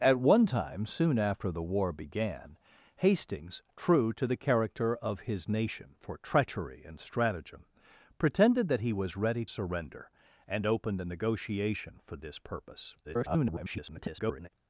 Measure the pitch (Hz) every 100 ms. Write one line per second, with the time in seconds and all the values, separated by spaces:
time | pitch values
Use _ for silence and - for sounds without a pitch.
0 | 131 131 127 220 226 120 73 78 - -
1 | 165 120 104 98 98 82 85 98 92 76
2 | 73 104 110 69 69 78 _ - _ _
3 | 185 196 - 82 82 - _ - - 165
4 | 113 113 123 123 - 120 113 - 113 117
5 | 110 104 - 101 95 110 113 - - _
6 | - 85 - 151 - - 71 67 - 82
7 | - - 117 90 - - - _ _ -
8 | _ _ 151 - 226 247 190 123 117 104
9 | 95 95 110 117 113 - 92 87 78 -
10 | - _ _ _ - 104 104 113 110 95
11 | 90 87 110 110 - 101 107 104 - -
12 | - 73 76 - - 87 - - - -
13 | - 117 - 165 120 82 90 - - 80
14 | - - 107 78 87 _